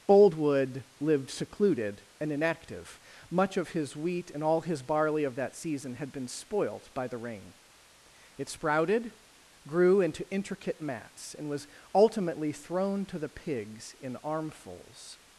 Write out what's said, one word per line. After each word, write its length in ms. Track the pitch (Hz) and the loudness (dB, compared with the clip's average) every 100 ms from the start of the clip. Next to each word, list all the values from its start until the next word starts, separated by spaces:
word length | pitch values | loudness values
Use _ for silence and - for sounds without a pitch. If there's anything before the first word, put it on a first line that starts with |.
| - | 8
Boldwood 760 | 202 208 156 147 139 135 131 - - | 10 10 8 2 2 0 -4 -14 -4
lived 300 | 151 147 127 | 2 2 0
secluded 720 | - 147 - 208 127 107 104 - - | -8 -8 2 2 4 -2 -6 -18 -6
and 120 | 151 | -4
inactive. 680 | 143 160 160 - 95 - - - - - | 0 0 -2 -8 -14 -14 -20 -20 -20 -4
Much 260 | 170 190 | 0 2
of 140 | 196 156 | 0 -2
his 260 | 170 143 | -2 -4
wheat 340 | 151 165 175 170 | -4 -4 -4 -6
and 140 | 147 | -4
all 180 | 156 160 | 0 0
his 220 | 160 151 | 0 -6
barley 400 | 127 151 156 156 | -2 2 2 2
of 120 | 143 | -2
that 200 | 123 123 | -2 -6
season 400 | - 170 143 143 | -6 -6 -6 -8
had 180 | 123 143 | -10 -10
been 160 | 143 123 | -8 -10
spoilt 640 | - - 208 131 104 - | -10 -4 -2 -2 -4 -10
by 140 | 139 127 | -8 -6
the 100 | 120 | -8
rain. 380 | 120 107 95 - - - - - - - - - | -10 -12 -16 -20 -20 -20 -20 -20 -20 -20 -20 -12
It 120 | 139 | -10
sprouted, 640 | - 160 156 165 226 233 - - - - - 139 | -4 0 2 2 0 -2 -14 -20 -20 -20 -20 -4
grew 340 | 160 180 202 | 4 6 6
into 280 | 170 - - | 4 -2 -4
intricate 500 | 196 196 190 - - | -4 -4 -6 -6 -6
mats, 540 | 151 117 - - - - | -6 -6 -10 -18 -16 -10
and 120 | 151 | -6
was 200 | 143 - - - | -6 -8 -20 0
ultimately 580 | 190 220 220 175 151 156 | 6 6 4 -2 -2 -4
thrown 540 | 147 - 175 196 196 190 | -6 -6 -2 -2 -2 -6
to 140 | 165 | -6
the 100 | 147 | -8
pigs 680 | - - 127 104 110 - - | -8 -6 -6 -6 -12 -16 -12
in 160 | 135 120 | -12 -8
armfuls. 1000 | 147 156 156 - 98 87 - 117 - - - | -6 -4 -6 -10 -16 -16 -16 -20 -20 -20 -20